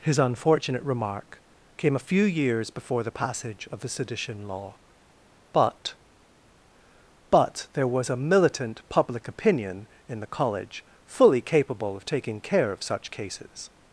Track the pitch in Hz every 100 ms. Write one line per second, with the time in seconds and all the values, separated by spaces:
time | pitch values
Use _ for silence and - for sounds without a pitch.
0 | 165 143 127 120 156 151 - 127 143 123
1 | 104 98 - - _ _ _ - 151 139
2 | - 185 208 165 135 113 110 - - 123
3 | 113 - 123 117 120 104 - 110 127 -
4 | 120 113 - 104 104 95 98 - _ _
5 | _ _ _ _ _ 160 113 - - -
6 | _ _ _ _ _ _ _ _ _ _
7 | _ _ _ 175 131 - - - 127 127
8 | 123 127 147 196 170 - 117 110 - 175
9 | 143 120 - - 220 156 98 95 110 _
10 | - 113 107 - 131 101 101 - _ _
11 | _ - 180 127 - 160 135 110 107 98
12 | - 143 117 107 - 190 117 92 - 107
13 | - - 98 - - - - _ _